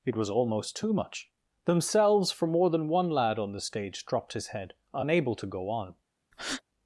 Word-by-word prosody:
It 130 -2 -2
was 110 -2 -1
almost 110 -2 0
too 215 +1 -1
much 190 - -3 0.4
themselves, 205 +3 +5
for 170 - -1
more 170 +2 +4
than 160 -2 +1
one 175 +1 +2
lad 115 -7 +2
on 105 -2 -3
the 100 - -9
stage 100 +1 -6
dropped - - -3
his - - -6
head, - - -9 0.2
unable 150 -7 +2
to 100 - -9
go 95 0 -7
on. 105 -6 -5
130 Hz, 185 wpm, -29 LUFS, 105-175 Hz, 0.4 s, themselves